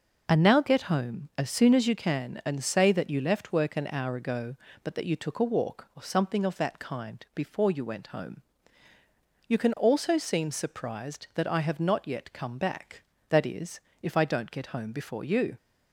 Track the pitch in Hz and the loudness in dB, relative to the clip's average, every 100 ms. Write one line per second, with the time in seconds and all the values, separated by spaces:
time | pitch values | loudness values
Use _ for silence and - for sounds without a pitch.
0 | _ _ - 160 180 262 277 262 - 151 | _ _ 2 6 8 6 4 0 2 -2
1 | 120 120 143 - 139 - 240 262 233 226 | -2 -8 -10 -6 -4 4 6 6 4 0
2 | 175 139 123 - - 143 - 190 196 185 | 0 -2 -4 -6 -4 -4 -2 4 4 4
3 | - 143 135 208 - 165 151 156 143 143 | 0 -2 0 -2 0 0 0 -2 -4 -4
4 | 127 123 123 123 117 127 - - - - | -4 -4 -4 -4 -6 -12 -18 -12 -8 -6
5 | 180 156 160 - 240 202 107 - - - | -4 -4 -4 -2 0 0 -2 -8 -20 -18
6 | - 185 190 208 190 - 151 - - 131 | -2 0 0 0 -2 -2 -6 -6 -10 -10
7 | 110 117 - - - - 208 147 113 110 | -10 -14 -12 -8 -6 0 0 0 -6 -8
8 | - 120 76 - _ _ _ _ - _ | -10 -10 -10 -14 _ _ _ _ -20 _
9 | _ _ _ _ _ 226 233 - 220 285 | _ _ _ _ _ 2 2 4 4 4
10 | - 330 - 170 156 - 156 - 120 110 | 2 0 0 -2 -2 -4 -6 -6 -8 -8
11 | 127 - - - 160 165 156 151 165 208 | -10 -12 -8 -4 0 0 0 0 0 0
12 | - 120 - - 127 123 185 - - - | -2 -8 -8 -10 -8 -4 -4 -4 -14 -20
13 | _ _ _ 156 127 - 170 - _ _ | _ _ _ 2 4 -8 -10 -12 _ _
14 | 165 160 156 131 113 - - 127 110 131 | 0 2 2 0 -4 -10 -8 -8 -6 -8
15 | - 117 127 220 240 123 _ _ _ | -8 -10 -2 -2 -2 -6 _ _ _